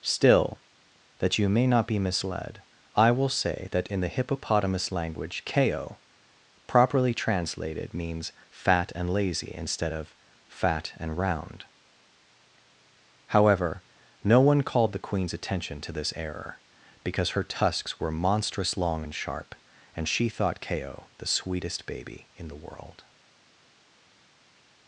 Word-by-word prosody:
Still, -, -, +5 dB, 0.6 s
that 90 Hz, 0 st, +2 dB
you 105 Hz, -2 st, +3 dB
may 115 Hz, +6 st, +4 dB
not 120 Hz, -3 st, +4 dB
be 110 Hz, -2 st, -1 dB
misled, 95 Hz, -1 st, -3 dB, 0.3 s
I 110 Hz, +2 st, +7 dB
will 135 Hz, +3 st, +2 dB
say -, -, -2 dB
that 90 Hz, -, 0 dB
in 100 Hz, -2 st, -2 dB
the 90 Hz, -, 0 dB
hippopotamus 105 Hz, -6 st, 0 dB
language 80 Hz, -3 st, -5 dB
"Keo," -, -, 0 dB, 0.7 s
properly 125 Hz, 0 st, +5 dB
translated, 85 Hz, -8 st, -3 dB
means 85 Hz, -1 st, -6 dB, 0.2 s
"fat 90 Hz, -1 st, +2 dB
and 90 Hz, +1 st, -3 dB
lazy" 95 Hz, -3 st, -1 dB
instead 80 Hz, -1 st, -3 dB
of 80 Hz, 0 st, -8 dB, 0.3 s
fat -, -, -2 dB
and 80 Hz, 0 st, -6 dB
round. 90 Hz, -4 st, -3 dB, 1.6 s
However, 100 Hz, -5 st, +4 dB, 0.4 s
no 115 Hz, +5 st, +8 dB
one 145 Hz, +2 st, +7 dB
called 115 Hz, -6 st, +2 dB
the 95 Hz, -, -6 dB
queen's 95 Hz, -4 st, -2 dB
attention 70 Hz, -, -5 dB
to 85 Hz, -, -8 dB
this 75 Hz, -2 st, -2 dB
error, 80 Hz, -2 st, -9 dB, 0.4 s
because -, -, -1 dB
her -, -, 0 dB
tusks -, -, -1 dB
were 80 Hz, -, -2 dB
monstrous 95 Hz, +4 st, 0 dB
long 85 Hz, -3 st, -1 dB
and 75 Hz, -1 st, -9 dB
sharp, -, -, -6 dB, 0.4 s
and 80 Hz, -1 st, -5 dB
she 115 Hz, +8 st, +2 dB
thought -, -, -2 dB
Keo -, -, -6 dB
the -, -, -12 dB
sweetest 90 Hz, -2 st, -2 dB
baby -, -, -11 dB
in 80 Hz, -, -12 dB
the 75 Hz, +1 st, -14 dB
world. -, -, -16 dB
95 Hz, 135 wpm, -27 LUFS, 80-110 Hz, 1.6 s, no